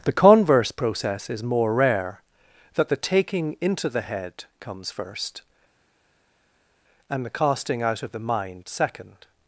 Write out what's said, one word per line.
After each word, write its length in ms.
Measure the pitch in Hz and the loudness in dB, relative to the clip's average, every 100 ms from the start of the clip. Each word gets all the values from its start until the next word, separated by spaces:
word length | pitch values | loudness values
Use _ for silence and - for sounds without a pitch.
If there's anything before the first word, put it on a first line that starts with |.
The 80 | - | 0
converse 600 | - 190 220 175 131 107 | 6 8 8 8 4 4
process 580 | - 117 104 110 98 - | -2 -4 -2 -4 -4 -6
is 140 | 113 | -8
more 300 | 117 120 113 | -2 0 0
rare, 480 | 113 135 104 92 92 _ _ _ _ _ | 2 2 2 -2 -10 _ _ _ _ _
that 140 | - 156 | -4 -2
the 60 | |
"taking 600 | 139 - 190 190 190 156 - | -2 0 0 0 -4 -4 -2
into 280 | 180 196 156 | -2 -2 -2
the 120 | 120 | -4
head" 440 | 107 104 90 - - _ | -4 -8 -8 -12 -20 _
comes 300 | - 95 92 | -12 -10 -10
first, 540 | - 92 104 - - _ _ _ _ _ _ _ _ _ _ _ _ _ _ _ _ _ | -10 -10 -10 -12 -12 _ _ _ _ _ _ _ _ _ _ _ _ _ _ _ _ _
and 140 | 135 | -6
the 60 | 117 | -6
"casting 520 | - 151 135 - 120 | 0 0 0 -2 -2
out 200 | 117 113 | -2 -2
of 100 | 120 | -6
the 60 | 113 | -8
mind" 500 | 113 113 95 90 - | -2 -2 -4 -12 -16
second. 580 | - 147 - 98 98 - _ | -4 -4 -4 -20 -20 -20 _